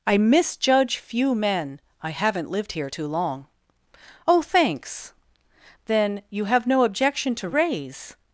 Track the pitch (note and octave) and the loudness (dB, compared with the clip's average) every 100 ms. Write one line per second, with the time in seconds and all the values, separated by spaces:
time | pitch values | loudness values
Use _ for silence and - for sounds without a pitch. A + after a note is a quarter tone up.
0 | - G3+ G#3+ D4+ F4 - - C4 C4 - | 2 2 6 4 2 -2 2 4 2 -4
1 | - A#3 C4+ A#3 G#3 F#3 C#3+ C#3 _ _ | -6 -2 0 0 0 -2 -4 -12 _ _
2 | D#3+ D3 G#3+ F#3+ D#3 F#3+ G#3 E3 C#3 - | -10 -2 -2 -2 -4 -6 -6 -8 -6 -6
3 | D3+ D#3 F3 C3+ C#3 _ _ _ _ - | -4 -2 -4 -6 -12 _ _ _ _ -20
4 | - - - F4 - F4+ B3+ C#3 - - | -20 -4 4 4 4 2 2 0 -8 -16
5 | - _ _ _ _ _ - _ - A3 | -16 _ _ _ _ _ -20 _ -2 0
6 | G#3 G3+ _ G3+ G3+ B3 A#3+ C4 A#3 F#3+ | 0 -2 _ -6 0 0 2 2 2 2
7 | C4+ - C4+ A#3 F3+ C#4 E4+ F#3+ C3+ C3+ | -2 0 -4 -4 -2 0 0 -2 -6 -14
8 | - - _ | -20 -20 _